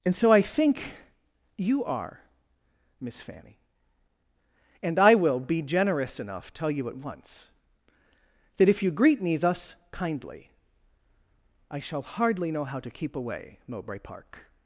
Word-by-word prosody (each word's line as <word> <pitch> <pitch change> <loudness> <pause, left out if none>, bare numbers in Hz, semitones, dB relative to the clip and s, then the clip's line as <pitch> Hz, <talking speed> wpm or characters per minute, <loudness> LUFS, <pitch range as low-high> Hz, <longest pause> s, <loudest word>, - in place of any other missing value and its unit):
And 180 0 +2
so 225 +4 +5
I 215 -2 +9
think 285 +8 0 0.6
you 245 +7 0
are, - - -7 0.8
Miss - - -11
Fanny; - - -19 1.2
and 170 -3 -3
I 210 +4 +9
will 160 - +2
be 165 +6 -2
generous 165 -3 -1
enough 95 -3 -11
tell 155 -1 -3
you 135 -5 -4
at - - -14
once, 135 -1 -14 1.1
that 190 0 +7
if 205 +1 +3
you 190 -2 +1
greet 275 - +4
me 170 -3 0
thus 175 +2 -2 0.2
kindly, 160 -7 -8 1.2
I 145 - -8
shall 145 0 -7
hardly 185 - -2
know 150 -2 -3
how 135 -1 -8
to 125 - -12
keep 150 +7 -9
away 125 -4 -9
Mowbray - - -10
Park." - - -19
170 Hz, 145 wpm, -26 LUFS, 140-200 Hz, 1.2 s, I